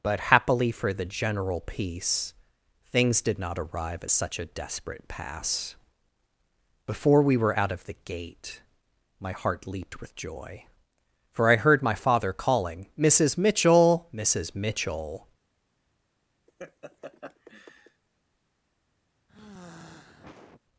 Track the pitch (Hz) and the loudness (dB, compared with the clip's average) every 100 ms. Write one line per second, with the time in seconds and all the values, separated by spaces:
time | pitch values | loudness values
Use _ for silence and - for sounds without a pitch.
0 | 101 104 - 127 - 123 123 - 104 95 | -2 -4 6 6 6 0 0 -2 -4 -4
1 | 90 - 110 104 95 85 - - 95 85 | -6 -4 -4 -2 -4 -4 -6 -8 -6 -6
2 | - - - _ _ _ _ _ _ 127 | -4 -4 -6 _ _ _ _ _ _ 2
3 | 123 113 - 95 90 87 80 87 82 85 | 2 2 0 -2 -4 -6 -6 -6 -6 -8
4 | 95 - 92 - 80 - 73 - - - | -4 -4 -4 -6 -10 -10 -12 -10 -12 -14
5 | _ - - 78 - - - - _ _ | _ -12 -10 -8 -6 -6 -8 -16 _ _
6 | _ _ _ _ _ _ _ _ - 107 | _ _ _ _ _ _ _ _ -10 0
7 | 151 143 143 127 110 104 101 90 - - | 6 6 6 4 2 2 -2 -4 -10 -14
8 | - 87 85 - - - _ _ _ _ | -10 -10 -10 -14 -18 -18 _ _ _ _
9 | _ _ 95 92 104 90 - 95 90 - | _ _ -10 -6 -4 -6 -8 -10 -12 -14
10 | - - 82 80 82 101 - _ _ _ | -16 -12 -12 -12 -14 -16 -20 _ _ _
11 | _ _ _ - 113 113 156 143 127 104 | _ _ _ 0 4 6 6 6 4 0
12 | 135 117 98 - - 123 87 82 98 - | 2 2 0 -2 0 0 0 -8 -14 0
13 | 156 - 147 - 208 208 170 170 170 170 | 4 6 4 4 0 4 6 6 6 4
14 | - 110 - 101 82 98 107 107 - 80 | -2 -6 -2 -2 -4 -4 -4 -4 -4 -6
15 | 78 78 - _ _ _ _ _ _ _ | -8 -10 -16 _ _ _ _ _ _ _
16 | _ _ _ _ _ _ 175 _ - _ | _ _ _ _ _ _ -20 _ -20 _
17 | - _ - _ - 214 - - _ _ | -20 _ -20 _ -20 -20 -20 -20 _ _
18 | _ _ _ _ _ _ _ _ _ _ | _ _ _ _ _ _ _ _ _ _
19 | _ _ _ 214 214 185 175 165 160 160 | _ _ _ -20 -20 -20 -18 -20 -20 -20
20 | 156 160 156 - - - _ | -20 -20 -20 -20 -20 -20 _